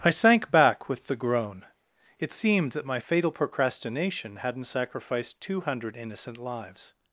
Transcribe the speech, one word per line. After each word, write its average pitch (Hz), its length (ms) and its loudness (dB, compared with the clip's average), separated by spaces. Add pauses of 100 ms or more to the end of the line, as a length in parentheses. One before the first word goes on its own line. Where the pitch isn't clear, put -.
I 170 60 6
sank 226 400 4
back 143 400 6
with 131 160 -4
the 139 100 -2
groan. 117 480 -2 (540)
It 151 140 -6
seemed 196 400 2
that 143 160 -8
my 127 120 -4
fatal 170 360 0
procrastination 127 1040 -2
hadn't 127 260 -6
sacrificed 123 760 -4
two 190 200 -4
hundred 117 360 -6
innocent 113 400 -10
lives. 117 560 -10 (200)